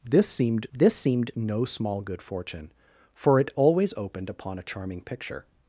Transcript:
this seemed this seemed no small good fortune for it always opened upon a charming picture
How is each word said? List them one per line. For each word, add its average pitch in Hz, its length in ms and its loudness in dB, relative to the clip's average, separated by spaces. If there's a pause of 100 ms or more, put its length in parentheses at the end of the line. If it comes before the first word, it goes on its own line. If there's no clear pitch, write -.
this 147 240 4
seemed 113 440 0
this 160 220 4
seemed 123 400 0
no 110 320 -2
small 104 340 -4
good 98 220 -10
fortune 87 500 -10 (400)
for 135 260 4
it 135 160 0
always 165 420 2
opened 95 340 -8
upon 92 280 -10
a 92 40 -12
charming 95 400 -8
picture - 420 -10 (240)